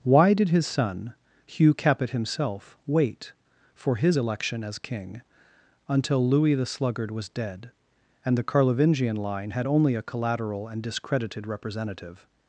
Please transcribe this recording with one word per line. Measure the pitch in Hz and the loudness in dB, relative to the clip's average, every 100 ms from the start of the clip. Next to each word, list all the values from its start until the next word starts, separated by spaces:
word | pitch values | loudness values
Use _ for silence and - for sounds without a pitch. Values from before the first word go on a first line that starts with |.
Why | 127 135 185 | 6 6 8
did | 202 196 | 4 4
his | 170 | 2
son, | - - 110 92 110 - _ _ | 0 -2 -2 -4 -10 -14 _ _
Hugh | _ - 156 | _ 4 4
Capet | 151 160 135 123 | 6 2 2 -2
himself, | 127 110 - 135 101 - _ - | -4 -6 -4 -6 -6 -14 _ -2
wait, | 156 127 - - _ _ _ _ | 0 0 -2 -20 _ _ _ _
for | _ - 113 | _ -2 2
his | 165 | 2
election | 156 113 107 - 117 | 2 0 -4 -6 -6
as | 107 104 | -8 -10
king, | - 110 95 113 _ _ _ _ _ _ - | -8 -10 -8 -14 _ _ _ _ _ _ 0
until | 139 - 135 123 | 0 2 2 4
Louis | 139 156 | 4 4
the | 139 127 | 2 -2
Sluggard | - 131 117 110 | -2 -4 -2 -6
was | 110 104 | -6 -8
dead, | - 110 92 120 _ _ _ _ _ | -8 -8 -8 -16 _ _ _ _ _
and | 131 123 | 0 0
the | |
Carlovingian | 120 143 131 120 156 143 123 107 | 2 4 4 4 2 2 0 -2
line | 101 98 104 | -4 -6 -6
had | 120 | -6
only | 127 151 151 | 0 2 4
a | 117 | 2
collateral | - 120 117 117 110 101 110 | -4 -4 -2 -2 -4 -6 -8
and | 110 | -8
discredited | 113 - - 135 113 120 107 | -8 -10 -4 -4 -4 -8 -8
representative? | 104 110 107 110 95 87 90 _ _ | -8 -8 -6 -8 -8 -12 -16 _ _